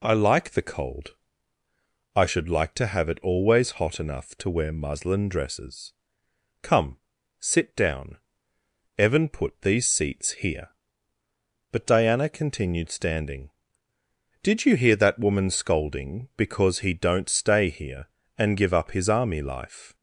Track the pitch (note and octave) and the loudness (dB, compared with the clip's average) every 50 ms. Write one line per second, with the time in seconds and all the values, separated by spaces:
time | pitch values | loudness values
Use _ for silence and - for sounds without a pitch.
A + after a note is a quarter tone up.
0 | - A#2 A2+ A2 G#2 G2+ B2+ E3+ - - - - - - - - C#2 B1+ B1 C#2+ | 2 2 2 4 4 4 4 2 0 -2 -4 -4 -4 -4 -8 -8 -8 -8 -8 -12
1 | C#2+ - _ _ _ _ _ _ _ _ _ _ _ _ _ _ _ _ _ _ | -16 -16 _ _ _ _ _ _ _ _ _ _ _ _ _ _ _ _ _ _
2 | _ _ _ G2+ F#2 E2+ - F2+ D#2+ E2+ E2 D#2 D#2+ - _ - B2+ G2+ F#2+ F#2+ | _ _ _ 2 2 2 2 -4 -2 0 0 0 0 -2 _ -4 -4 -2 0 -2
3 | D#2+ D#2 E2 - - F#2 F2+ F#2 G2 G#2+ A2+ A#2+ B2+ - - - F2 D2+ - - | -2 -2 -4 -4 -2 -2 0 2 4 4 4 4 4 0 -4 -4 -4 -4 -4 -6
4 | E2 D2+ C#2+ B1+ - - - _ - F#2+ F2 E2 D#2 D#2 D#2 D#2+ D#2 D2 D2 C#2+ | -8 -6 -8 -10 -12 -14 -18 _ -6 -4 -2 -2 -2 -2 -4 -6 -6 -6 -6 -6
5 | - F2 F#2+ G2+ G#2 G2 F#2 E2 C#2 C2 - - - E2 - - - - _ _ | -2 -2 -2 0 -2 -2 -2 -4 -4 -4 -8 -12 -12 -14 -16 -18 -20 -20 _ _
6 | _ _ _ _ _ _ _ _ _ _ _ _ - - E3+ A#2 D#2+ C2+ C2 _ | _ _ _ _ _ _ _ _ _ _ _ _ -2 2 2 2 2 0 -8 _
7 | _ _ _ _ _ _ _ _ - - - E3+ - _ _ - G#2 E2 C#2 C2+ | _ _ _ _ _ _ _ _ -6 0 0 0 0 _ _ 0 0 0 0 -4
8 | C2+ - - _ _ _ _ _ _ _ _ _ _ _ _ _ _ _ _ - | -10 -16 -18 _ _ _ _ _ _ _ _ _ _ _ _ _ _ _ _ 2
9 | G#2 G#2+ B2 D#3 D#3+ D3+ - - - - _ _ - G2 G2+ B2 A#2+ - - - | 2 4 4 2 0 0 -4 -6 -6 -6 _ _ 0 0 0 2 0 0 -2 -2
10 | D#2+ D2 - _ - - - - - - E2 - E2+ _ _ _ _ _ _ _ | -2 -4 -4 _ -8 -8 -8 -4 -6 -6 -6 -6 -12 _ _ _ _ _ _ _
11 | _ _ _ _ _ _ _ _ _ _ _ _ _ _ - A2+ _ - A#2+ A2+ | _ _ _ _ _ _ _ _ _ _ _ _ _ _ -8 -6 _ 4 4 4
12 | A2+ A2+ A#2 B2 D3 D#3 - - D3+ D3 - - G#2 F2+ E2+ E2+ E2 - - - | 6 4 2 2 0 -4 -4 -4 -6 -4 -2 -2 -2 -2 0 -2 -4 -6 -8 -4
13 | - E2+ D#2+ D#2+ D#2 C#2+ C#2 C2 C2+ C#2+ _ _ _ _ _ _ _ _ _ _ | -4 -2 -2 -2 -4 -6 -10 -12 -14 -18 _ _ _ _ _ _ _ _ _ _
14 | _ _ _ _ _ _ _ _ - F#3+ A3 A3 - C#4 A3 B2+ B2 A#2+ G#2+ G#2 | _ _ _ _ _ _ _ _ 0 0 0 4 4 4 4 6 6 4 6 6
15 | G#2+ G2+ - - G#2+ G2+ G2+ G2 F#2+ F#2 - - - - F2 D#2 D2+ D2 C#2 C2 | 6 4 4 4 0 2 2 2 0 0 -2 -4 0 0 0 2 0 -2 -6 -8
16 | C2+ C#2 E2 A2 B2+ - _ - A2 - - - G2 F#2+ F2 - - G2 F2 E2 | -8 -8 -10 -12 -12 -14 _ -4 -4 -4 0 2 2 2 2 0 -4 -4 -2 0
17 | - F2 F2 F#2+ - - - - - - G#2 G#2+ G2+ F2 - - D2+ C2 C2 C2+ | 0 0 0 0 -2 -2 -4 -2 2 2 4 4 2 0 -2 -6 -12 -12 -12 -14
18 | C2+ _ _ _ _ _ _ - A2 G#2 G#2 F#2+ G#2 F2+ F2+ E2+ D#2 - - G2 | -16 _ _ _ _ _ _ -2 0 0 2 2 2 2 2 0 0 0 -4 -2
19 | F2+ G#2+ G#2+ A#2 B2+ A2 E2 D2+ C#2+ C#2 C2 B1+ - - - - - - _ _ | 0 2 0 0 0 -2 -2 -4 -4 -6 -8 -10 -12 -14 -18 -20 -20 -20 _ _